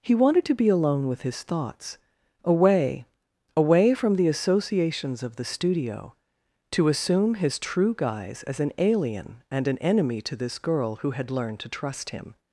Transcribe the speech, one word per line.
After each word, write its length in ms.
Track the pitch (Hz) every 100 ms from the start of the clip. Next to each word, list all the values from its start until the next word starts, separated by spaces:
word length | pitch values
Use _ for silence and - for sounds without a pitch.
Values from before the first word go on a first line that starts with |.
He 140 | -
wanted 300 | 233 262 349
to 100 | -
be 120 | 262 220
alone 400 | 180 151 143 135
with 140 | 123
his 220 | 131 -
thoughts 560 | - 165 123 - - - _ _ _ _
away 600 | 175 170 190 190 135 131 - _ _ _ _
away 380 | - 151 170 220
from 240 | 254 226
the 120 | 190 170
associations 960 | 147 - 196 - 196 165 - 139 120
of 120 | 123
the 80 | 113
studio, 720 | 123 - 180 170 120 104 120 _ _ _ _ _ _
to 180 | - 156
assume 460 | 147 - 185 214
his 240 | 220 156 -
true 380 | - - 208
guise 480 | 226 131 107 95 113
as 160 | - 135
an 120 | 143 -
alien 680 | 190 220 135 101 76 113 _
and 180 | 135 135
an 120 | 131
enemy 420 | 160 214 139 117
to 140 | -
this 240 | 117 123 -
girl 380 | 160 160 113 110
who 140 | 143
had 200 | 127 120
learned 280 | 131 113 110
to 80 | 113
trust 440 | - 143 131 -
him. 240 | 92 - - _